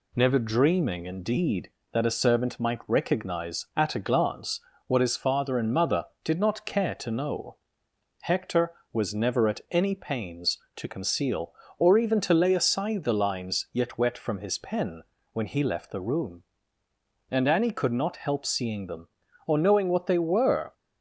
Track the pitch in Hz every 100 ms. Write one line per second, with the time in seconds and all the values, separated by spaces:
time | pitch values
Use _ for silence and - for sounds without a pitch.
0 | _ - 127 131 110 110 147 185 139 90
1 | 87 95 95 131 170 95 - _ _ 117
2 | 113 - 123 120 123 - 117 120 - 120
3 | - 123 92 87 85 85 - - 151 113
4 | 98 131 143 - - - _ _ _ 127
5 | 123 - 131 135 139 127 113 139 165 92
6 | - _ - 160 214 208 - 202 170 95
7 | - 113 143 92 - - _ _ _ _
8 | _ _ - 185 - 170 165 - _ 113
9 | 98 104 120 123 110 107 - 170 196 190
10 | - 131 92 87 87 - _ - - 95
11 | 92 - 139 90 82 _ - - 175 214
12 | 226 214 - 165 180 185 - - 208 214
13 | 139 107 101 95 92 95 - 120 120 -
14 | 120 - - 101 98 - - 226 104 82
15 | - _ _ 113 107 139 139 85 - 101
16 | 95 156 117 85 _ _ _ _ _ _
17 | _ _ _ 131 131 175 233 - 131 120
18 | 156 - - 143 - - 117 107 90 82
19 | 82 _ _ _ - 151 180 208 185 180
20 | 180 175 165 196 254 110 - _ _ _